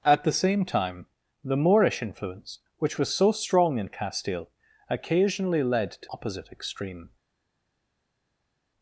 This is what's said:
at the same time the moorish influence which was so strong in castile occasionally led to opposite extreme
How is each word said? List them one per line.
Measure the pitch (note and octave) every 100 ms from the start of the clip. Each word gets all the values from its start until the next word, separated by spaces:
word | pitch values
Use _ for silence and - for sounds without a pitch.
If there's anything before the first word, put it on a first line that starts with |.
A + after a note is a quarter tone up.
at | D3+ D3
the | D#3+
same | - F#3 G3+
time | F#3 A2 F#2 F2+ - _ _ _
the | C3 C3+
moorish | E3 G#3+ F3+ -
influence | A2 - F#2+ F#2+ - - _ _
which | - -
was | C#3
so | - G3
strong | G#3+ - F3+ F3 B2
in | F#2+
castile | - G2 - - F2+ E2 _ _ _ _
occasionally | B2 - E3+ G3 - F#3 E3
led | B2+ A#2+ G2
to | - -
opposite | - A#2 F#2 -
extreme | - - - G2 F2 D#2+ _ _ _ _ _ _ _ _ _ _ _ _ _ _ _ _ _